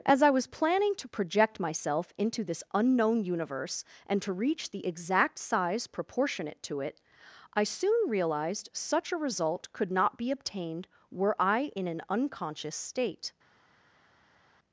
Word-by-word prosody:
"As 275 Hz, +1 st, +7 dB
I 295 Hz, -, +11 dB
was 260 Hz, -3 st, +3 dB
planning 385 Hz, +6 st, +2 dB
to 260 Hz, -, -9 dB
project 215 Hz, +1 st, +2 dB
myself 160 Hz, -1 st, -2 dB
into 225 Hz, +2 st, 0 dB
this 170 Hz, -5 st, -5 dB
unknown 225 Hz, +1 st, +4 dB
universe 165 Hz, -5 st, -3 dB, 0.2 s
and 200 Hz, 0 st, +1 dB
to 195 Hz, 0 st, -3 dB
reach 260 Hz, -, -1 dB
the 200 Hz, -, -8 dB
exact 185 Hz, -, +2 dB
size 215 Hz, +1 st, 0 dB
proportionate 225 Hz, -, -3 dB
to 145 Hz, -2 st, -4 dB
it, 145 Hz, -, -6 dB, 0.5 s
I 210 Hz, -, +4 dB
soon 395 Hz, -, +2 dB
realized 170 Hz, -1 st, -1 dB
such 315 Hz, +4 st, -1 dB
a 360 Hz, -, 0 dB
result 180 Hz, -, -1 dB
could 210 Hz, -5 st, -2 dB
not 185 Hz, 0 st, +3 dB
be 240 Hz, +3 st, -2 dB
obtained 180 Hz, -9 st, -5 dB, 0.2 s
were 200 Hz, +3 st, +1 dB
I 220 Hz, +10 st, +3 dB
in 190 Hz, -2 st, -3 dB
an 165 Hz, -2 st, -5 dB
unconscious 175 Hz, -, -3 dB
state. 255 Hz, -2 st, -3 dB
200 Hz, 145 wpm, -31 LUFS, 175-255 Hz, 0.5 s, I